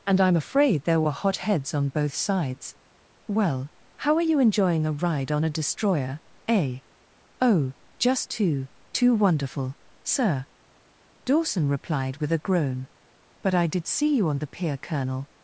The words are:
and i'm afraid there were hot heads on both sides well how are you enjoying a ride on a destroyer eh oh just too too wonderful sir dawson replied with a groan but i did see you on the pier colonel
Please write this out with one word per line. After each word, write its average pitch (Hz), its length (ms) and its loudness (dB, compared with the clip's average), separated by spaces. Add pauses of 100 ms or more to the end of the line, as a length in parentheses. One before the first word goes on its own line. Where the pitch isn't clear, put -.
and 190 160 4
i'm 185 140 6
afraid 202 480 2
there 165 180 2
were 156 100 0
hot 190 260 -2
heads 175 360 -2
on 143 160 0
both 147 240 -2
sides 151 640 -4 (520)
well 151 440 -2 (260)
how 302 180 0
are 330 60 2
you 320 180 2
enjoying 185 460 2
a 156 60 0
ride 147 400 -2
on 151 120 0
a 160 60 0
destroyer 151 720 -2 (260)
eh 143 340 0 (580)
oh 170 340 2 (240)
just 254 320 -2
too 143 400 -2 (240)
too 247 220 2
wonderful 143 640 0 (280)
sir 156 420 0 (800)
dawson 262 440 0
replied 135 500 -2
with 156 140 -2
a 165 60 0
groan 139 500 -2 (540)
but 185 120 0
i 175 120 2
did 170 200 -4
see 302 300 -2
you 196 120 2
on 143 120 -2
the 151 80 -6
pier 160 280 -4
colonel 135 540 -4 (140)